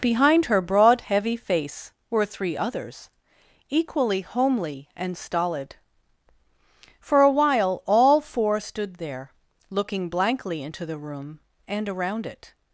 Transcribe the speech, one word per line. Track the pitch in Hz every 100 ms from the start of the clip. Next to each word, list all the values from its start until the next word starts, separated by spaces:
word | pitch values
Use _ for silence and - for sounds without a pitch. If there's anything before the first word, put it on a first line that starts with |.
Behind | 247 233 277 330
her | 320 202
broad, | 180 196 220 240
heavy | - 202 214 233
face | - 175 143 - - _ _
were | 226 208
three | - 185 156
others, | 202 202 113 - - _ _ _ _ _ _
equally | 294 330 311 240 190
homely | 180 240 269 247 160 139 - -
and | 185 175
stolid; | - 170 175 156 135 - _ _ _ _ _ _ _ _ _ _ - _
for | - 285
a | 277
while | 277 294 262 190 190 -
all | 220 262 302
four | 294 254 214 208
stood | - - 202 175
there, | 160 131 135 _ _ _ _
looking | 190 202 196 175
blankly | 175 190 - 190 160
into | 139 - 160
the | 156
room | 147 143 143 156 _ _ -
and | 208 208
around | 185 180 220 175
it. | - - _ _